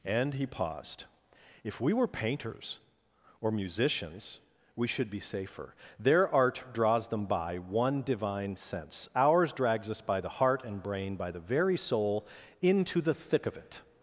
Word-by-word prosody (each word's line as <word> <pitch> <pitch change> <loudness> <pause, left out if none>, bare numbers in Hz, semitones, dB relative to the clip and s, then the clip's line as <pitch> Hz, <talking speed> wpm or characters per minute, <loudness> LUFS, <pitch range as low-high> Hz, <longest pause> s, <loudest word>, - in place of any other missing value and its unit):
And 120 +8 0
he 135 0 -2
paused." 130 - -6 0.6
If - - -8
we 130 - +3
were 245 +1 +3
painters 115 - -5 0.6
or 110 -1 0
musicians 95 -6 -2 0.4
we 120 +1 0
should 125 -1 -1
be 100 0 -7
safer. 100 -1 -7 0.2
Their 165 - +6
art 130 -1 +4
draws 115 0 +3
them 110 -3 -2
by 85 -2 -2
one 115 +10 0
divine 100 -6 -2
sense. 95 -5 -5
Ours 165 +2 +6
drags 115 -4 0
us 110 0 -4
by 100 -3 -1
the 90 - -6
heart 130 +2 +2
and 100 -5 -8
brain, 100 0 -4
by 90 -2 -5
the 90 - -10
very 160 - +2
soul, 105 -6 0 0.3
into 185 -1 +4
the 160 -2 +1
thick - - -1
of - - -4
it. - - -14
110 Hz, 165 wpm, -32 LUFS, 100-135 Hz, 0.6 s, Their